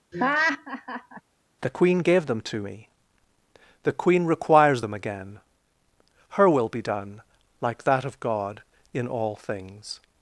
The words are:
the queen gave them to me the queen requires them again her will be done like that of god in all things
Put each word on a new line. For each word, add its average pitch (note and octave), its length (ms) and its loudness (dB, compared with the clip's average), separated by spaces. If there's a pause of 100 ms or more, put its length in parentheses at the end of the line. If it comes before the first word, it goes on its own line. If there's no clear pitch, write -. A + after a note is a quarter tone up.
(1600)
the - 80 -4
queen F3+ 280 2
gave F3 280 2
them A#2+ 160 -4
to A2 200 -8
me G2 260 -12 (960)
the C3+ 80 2
queen F3+ 320 2
requires D3+ 580 4
them G#2+ 140 -6
again G2+ 460 -10 (920)
her G3+ 180 4
will C#3 200 4
be A#2 140 -6
done G2+ 420 -8 (380)
like A#2+ 200 -4
that C3 240 2
of B2 140 -12
god G#2+ 420 -4 (320)
in A#2+ 140 -4
all A2 280 -4
things G2+ 640 -12 (220)